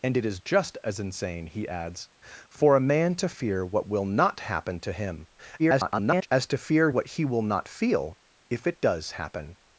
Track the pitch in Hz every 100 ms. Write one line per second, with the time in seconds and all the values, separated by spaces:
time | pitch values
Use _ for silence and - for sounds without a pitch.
0 | 127 123 110 95 - 196 - - 117 101
1 | 98 92 95 85 82 107 107 87 82 90
2 | - _ - - - - 151 135 131 147
3 | 170 180 175 - 117 95 92 101 85 104
4 | 98 104 196 - - 87 92 87 104 95
5 | 101 80 80 _ - - 160 165 - 104
6 | 104 175 - 131 - 139 - 156 160 123
7 | - - 147 117 110 98 - - 233 98
8 | 73 - _ _ _ 120 175 - 127 85
9 | - - 78 87 76 92 _